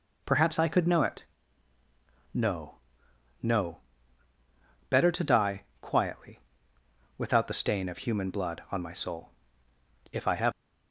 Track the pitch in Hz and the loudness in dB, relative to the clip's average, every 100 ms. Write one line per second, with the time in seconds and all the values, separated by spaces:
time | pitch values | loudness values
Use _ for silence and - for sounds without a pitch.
0 | _ _ - 131 160 - 165 180 165 170 | _ _ -2 2 2 2 2 2 2 2
1 | 117 - - _ _ _ _ _ _ _ | 2 -4 -20 _ _ _ _ _ _ _
2 | _ _ _ 127 110 85 76 - _ _ | _ _ _ -2 0 -2 -8 -18 _ _
3 | _ _ _ _ 113 113 87 80 _ _ | _ _ _ _ 0 2 0 -8 _ _
4 | _ _ _ _ _ _ _ _ _ 131 | _ _ _ _ _ _ _ _ _ 4
5 | 175 160 151 120 101 98 _ _ - 131 | 4 0 2 4 4 -4 _ _ 0 0
6 | 95 - - 107 _ _ _ _ _ _ | 0 -6 -16 -20 _ _ _ _ _ _
7 | _ - 123 120 - - - 104 92 85 | _ -8 0 0 2 -2 0 0 -2 -4
8 | - 104 95 98 90 82 - 95 85 85 | -2 -2 -2 -2 -4 -6 -6 -6 -6 -6
9 | - 82 - _ _ _ _ _ _ _ | -6 -8 -12 _ _ _ _ _ _ _
10 | - 110 98 87 117 - _ _ _ | -10 -4 -2 0 0 -2 _ _ _